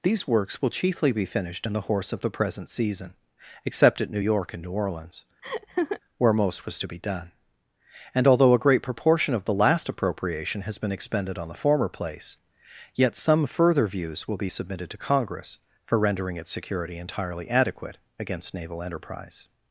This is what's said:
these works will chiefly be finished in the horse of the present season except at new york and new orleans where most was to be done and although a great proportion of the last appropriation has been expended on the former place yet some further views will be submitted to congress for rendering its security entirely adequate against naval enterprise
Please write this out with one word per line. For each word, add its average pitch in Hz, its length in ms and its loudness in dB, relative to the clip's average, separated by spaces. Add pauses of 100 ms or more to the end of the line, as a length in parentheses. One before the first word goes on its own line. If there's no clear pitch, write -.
these 208 240 2
works 110 340 0
will 127 100 2
chiefly 180 400 0
be 107 140 0
finished 90 420 -4
in 104 80 -2
the 104 140 -2
horse 101 260 0
of 92 80 -6
the 117 80 -2
present 98 400 -2
season 98 460 -2 (500)
except - 340 4
at 87 100 -2
new 104 100 -4
york 101 360 0
and 87 80 -10
new 90 100 -10
orleans 90 540 -6 (920)
where 117 160 6
most 104 320 0
was - 140 -4
to 98 80 -4
be 87 120 -10
done 90 320 -8 (840)
and 127 140 4
although 127 260 8
a 120 120 4
great 135 180 6
proportion 160 520 0
of 98 100 -4
the 110 80 0
last 113 360 4
appropriation 87 760 -4
has 104 140 -4
been 101 140 -4
expended 95 480 -4
on 82 80 -6
the 82 160 -12
former 147 240 2
place - 520 -6 (580)
yet 127 180 4
some 156 320 4
further 165 400 2
views 87 400 -4
will 104 100 -2
be 95 140 -2
submitted 90 400 -2
to - 80 -12
congress 113 640 -4 (260)
for 117 140 2
rendering 95 380 0
its 82 140 -4
security 87 460 -4
entirely 87 540 -6
adequate 117 480 0 (200)
against 95 360 -6
naval 82 260 -8
enterprise 87 680 -8 (220)